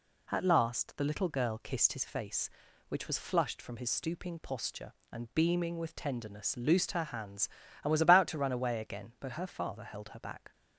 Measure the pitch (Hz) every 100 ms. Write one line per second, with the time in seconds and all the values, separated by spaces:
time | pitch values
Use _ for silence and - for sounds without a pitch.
0 | _ _ - 196 185 151 117 - - -
1 | 147 147 180 139 120 110 - 123 - 131
2 | - 131 104 - - - - _ _ 143
3 | - 135 - 180 139 - - 113 120 -
4 | 160 170 180 170 - 131 - - - _
5 | _ 117 120 - 165 175 170 170 165 -
6 | 147 123 110 101 - - 120 180 - 175
7 | 156 117 104 101 - - - - 151 151
8 | 156 185 175 156 139 123 123 117 110 101
9 | 104 - 131 - - - 175 107 107 107
10 | 107 113 107 - - _ _